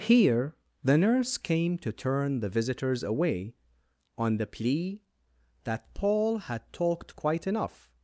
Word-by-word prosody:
Here 195 - +5 0.3
the 135 +2 +6
nurse 245 +8 +4
came 170 +1 0
to 120 -10 -4
turn 135 +3 -1
the 105 -3 -2
visitors 125 +4 -1
away 110 - -1 0.6
on 115 -1 +1
the 110 -1 -2
plea 170 - -2 0.6
that 115 0 -5
Paul 215 +2 +2
had 120 - -6
talked 170 -1 -2
quite 155 +3 -1
enough. 210 - -3
150 Hz, 135 wpm, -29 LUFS, 120-195 Hz, 0.6 s, the